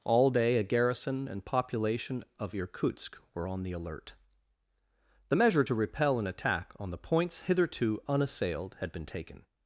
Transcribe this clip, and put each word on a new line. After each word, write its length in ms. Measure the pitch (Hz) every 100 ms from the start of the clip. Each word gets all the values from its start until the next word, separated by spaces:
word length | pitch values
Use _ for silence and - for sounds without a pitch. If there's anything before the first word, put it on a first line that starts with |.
All 280 | - 117 135
day 260 | 123 117 120
a 60 |
garrison 640 | 101 117 123 123 - 135 135
and 180 | 98
population 760 | - 127 - 117 107 117 - 127 - -
of 160 | 101
Irkutsk 640 | 101 87 - - - - - _
were 120 | 85 87
on 140 | 92
the 100 | 92
alert. 440 | 87 85 78 - - _ _ _ _ _ _ _ _ _ _ _
The 60 |
measure 320 | 160 233 170
to 100 | 135
repel 460 | 113 107 - 147 127
an 80 | 92
attack 460 | - 127 92 - -
on 120 | 98
the 80 | 87
points 420 | - 165 175 -
hitherto 640 | - 180 170 - 113 107 -
unassailed 720 | 143 139 - 92 78 92 -
had 140 | 87
been 140 | 85 76
taken. 400 | 85 80 - _ _